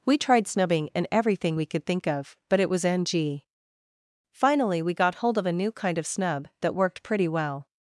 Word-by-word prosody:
"We 270 +3 +4
tried 245 -7 +4
'snubbing' 170 -6 +1
and 175 - -1
everything 195 -7 +1
we 155 - -1
could 155 0 -5
think 180 -1 -2
of, 140 -2 -4
but 190 0 +4
it 185 - +2
was 185 -1 0
N 180 0 +2
G. 150 -6 -2 0.8
"Finally 260 - +2
we 175 +1 -1
got 180 0 +2
hold 235 -2 0
of 200 - 0
a 175 - +1
new 195 +6 -1
kind 180 -4 -3
of 160 - -3
'snub' 170 -8 -2
that 170 -2 0
worked 185 -1 -1
pretty 205 -6 0
well. 145 -4 -3
180 Hz, 215 wpm, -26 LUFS, 160-195 Hz, 0.8 s, We